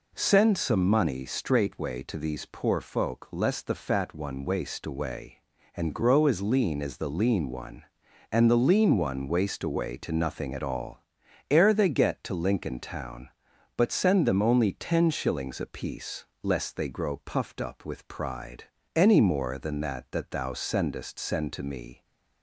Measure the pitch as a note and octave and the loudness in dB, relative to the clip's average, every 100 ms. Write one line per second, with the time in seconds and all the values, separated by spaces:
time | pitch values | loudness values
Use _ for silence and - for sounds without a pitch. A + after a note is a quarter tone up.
0 | _ - - G3+ A3 G3 - G#2 F2+ A2 | _ -8 4 6 6 2 2 2 4 4
1 | E2+ C2 C2 - - B2+ G2+ - C#2+ B1+ | 2 -2 -8 -10 0 2 2 -2 -6 -6
2 | C2+ D#2 D#2 D2+ - - A#2+ F2 - A#2+ | -8 -4 -4 -4 -8 -4 0 0 -2 -2
3 | E2 B1+ - E2+ A2 - - G#2+ - G#2 | -2 -4 -10 -2 -2 -2 -6 -6 -2 -2
4 | F#2 D2+ C#2+ C2+ C#2 F#2+ D2 - D#2 C#2 | -2 -6 -6 -6 -2 -2 -4 -8 -8 -4
5 | C#2 A#1 A1+ _ _ _ _ - E2 - | -4 -6 -12 _ _ _ _ -4 -4 0
6 | A#2 C#3 D3+ F#2 G2+ C3 G2+ D2 C#2+ - | 2 4 4 0 0 2 2 0 -4 -4
7 | D2+ D#2 A#2+ G#2 C2+ B1 A1+ A#1 - _ | -4 0 2 2 0 -6 -10 -14 -20 _
8 | _ _ _ A#2 A#2 A#2+ C3 G#3 G#3+ G#2+ | _ _ _ 4 6 6 4 6 6 4
9 | D2 C2+ C2+ F2 G2+ - D#2+ C#2+ A#1 A#1+ | 2 -2 0 0 0 -2 -4 -2 -4 -8
10 | - D#2+ E2 - C#2 C2+ C#2+ B1+ A1+ A1 | -4 0 0 -2 -6 -4 -4 -4 -6 -12
11 | _ _ _ - _ D3+ G3+ G#3 G3 B2 | _ _ _ -20 _ 4 4 4 2 4
12 | G#2 - - F2+ F2+ G2+ D#2+ B1 - D2+ | 2 0 -6 -2 0 0 -2 -8 -8 -8
13 | B1 A#1 D2+ _ _ _ _ - A#2+ - | -8 -12 -16 _ _ _ _ -2 -2 2
14 | F#3 G3 B2 G2 A2 B2 G#2+ - - E3 | 2 4 4 4 4 4 2 0 0 2
15 | E3+ - - D#2 C2+ - C2+ - D#2+ A1+ | 4 2 -2 -2 -6 -8 -10 -6 -8 -8
16 | - - _ _ G2 F2 - - D2 B1+ | -12 -14 _ _ -2 -2 -2 -6 -6 -4
17 | D#2 C#2 - C#3 A#2+ - C2 - D#2 D2 | -4 -4 -4 -4 -4 -8 -10 -8 -10 -10
18 | _ - C#2+ B1 A1+ A#1+ - _ _ D#3+ | _ -8 -6 -6 -12 -16 -20 _ _ 4
19 | G#3 F#3 G2+ C#2+ B1+ C2 D2+ D2 D2 C2 | 6 8 6 4 -2 -4 -4 -4 -4 -6
20 | - E2+ D2 D2 C2 C2 - G#2 D#2+ C2 | -4 -6 -4 -6 -4 -6 -2 0 0 -4
21 | - - - E2+ D2+ - C#2 C2 A#1 A#1+ | -10 -12 -4 -2 -2 -6 -8 -8 -12 -18
22 | _ _ _ _ | _ _ _ _